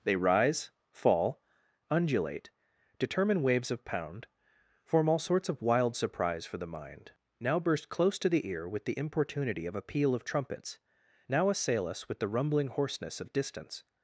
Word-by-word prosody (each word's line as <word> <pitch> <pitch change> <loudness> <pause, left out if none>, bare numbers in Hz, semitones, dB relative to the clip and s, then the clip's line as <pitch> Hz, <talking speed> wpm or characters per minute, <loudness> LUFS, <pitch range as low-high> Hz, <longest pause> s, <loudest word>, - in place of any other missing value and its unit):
They 100 - +3
rise, 90 0 +4 0.2
fall, - - +2 0.5
undulate, 160 -3 0 0.5
determine 195 -2 +2
waves 125 0 +3
of 120 -1 -4
pound, - - -7 0.6
form 160 -1 +4
all 160 +1 +4
sorts 180 +3 +1
of 140 -10 -3
wild 120 +1 +3
surprise 85 -6 -2
for - - -8
the 90 - -6
mind, 75 -5 -13 0.3
now 130 +9 +2
burst 160 -3 0
close 185 +3 +2
to 190 - +2
the 160 - +2
ear 85 -2 -5
with 105 +3 -6
the - - -3
importunity 140 - -2
of 85 - -6
a 100 - -4
peal 145 +3 +1
of 120 - -3
trumpets, 145 -4 -4 0.5
now 185 +4 +3
assail 200 - +1
us - - -7
with - - -6
the - - -1
rumbling 145 +5 +1
hoarseness 140 +2 -4
of - - -10
distance. 140 -1 -5
140 Hz, 170 wpm, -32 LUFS, 110-160 Hz, 0.6 s, rise